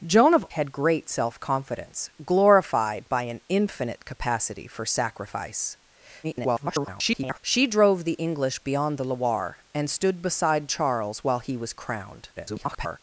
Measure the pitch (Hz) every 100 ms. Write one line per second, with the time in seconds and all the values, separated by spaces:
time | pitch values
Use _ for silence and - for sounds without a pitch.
0 | 165 202 277 330 - - 143 143 151 160
1 | - - 117 - - 135 135 110 82 -
2 | - - 147 185 202 196 - 127 110 107
3 | - 123 123 117 - 190 208 - 120 -
4 | - 135 123 117 - 95 - - 110 -
5 | 117 - 101 - 80 - - - _ _
6 | - - 160 - 123 117 143 - 143 92
7 | - 226 131 - - - 262 208 202 185
8 | 165 - 165 151 131 - - 139 151 143
9 | 131 127 123 107 90 - _ 147 147 -
10 | 190 180 175 - 165 151 147 - 147 120
11 | 104 110 139 123 127 123 113 - - 107
12 | 95 - - - - - - - 82 -